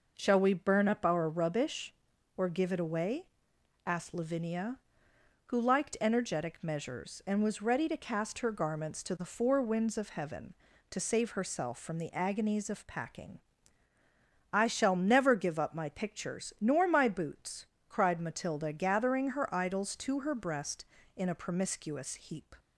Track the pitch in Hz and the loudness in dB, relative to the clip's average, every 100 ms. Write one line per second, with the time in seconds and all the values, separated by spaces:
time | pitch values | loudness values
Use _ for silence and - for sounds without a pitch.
0 | _ - - 196 196 180 - 196 208 208 | _ -2 4 6 6 4 4 4 4 2
1 | 170 175 160 165 165 208 302 - - _ | 2 2 0 0 0 2 0 -4 -12 _
2 | _ _ _ - 185 170 185 180 165 165 | _ _ _ -2 -2 0 0 0 0 0
3 | 180 285 - _ _ _ _ _ - 170 | 0 -2 -8 _ _ _ _ _ -4 -4
4 | - - 160 170 170 175 208 262 _ _ | -4 -6 -4 -4 -2 -4 -6 -8 _ _
5 | _ _ _ _ - 240 240 269 294 - | _ _ _ _ -4 0 4 2 2 0
6 | 220 233 240 156 165 - 165 151 135 123 | 2 2 0 -2 -4 -6 -4 -4 -4 -10
7 | - - - 202 214 202 214 262 320 320 | -10 -10 -2 2 2 0 0 2 0 -4
8 | - 208 220 - 233 214 156 156 156 - | -2 -4 -2 -2 -4 0 -2 -2 -6 -8
9 | - 185 175 - 240 277 226 220 226 220 | -6 -6 -6 -2 2 2 2 0 0 -2
10 | 202 - 147 92 - - _ _ _ 190 | -6 -6 -6 -8 -12 -20 _ _ _ -6
11 | - 226 233 - 185 - 127 117 - 165 | 0 0 0 -2 -6 -4 -6 -6 -8 -6
12 | 165 156 185 202 214 208 202 202 - - | -6 -2 -2 0 0 -2 -4 -8 -8 -10
13 | - - - - _ _ _ _ _ _ | -10 -12 -16 -18 _ _ _ _ _ _
14 | _ _ _ _ _ 196 226 - 208 180 | _ _ _ _ _ 2 2 4 4 4
15 | 190 254 269 226 180 160 147 160 151 - | 6 6 6 4 2 0 -2 -2 -6 -6
16 | 208 - 135 127 - - 214 302 359 320 | -8 -6 -8 -8 -12 -2 2 4 6 6
17 | 254 190 151 - - - - _ _ - | 4 2 -4 -6 -14 -14 -16 _ _ 2
18 | 185 170 165 - 180 151 156 151 185 202 | 4 4 -4 -4 -4 -2 -4 -2 2 2
19 | 254 262 269 262 - 180 185 190 196 - | 2 2 0 -2 -2 -2 0 -2 -4 -6
20 | - 277 277 247 175 147 147 - - - | -4 -2 -2 -2 -2 -4 -6 -10 -14 -20
21 | - - 185 165 - 175 190 - - 143 | -20 -4 -2 -2 -2 -2 -2 -4 -6 -8
22 | 131 - - 156 _ - _ | -8 -12 -10 -12 _ -20 _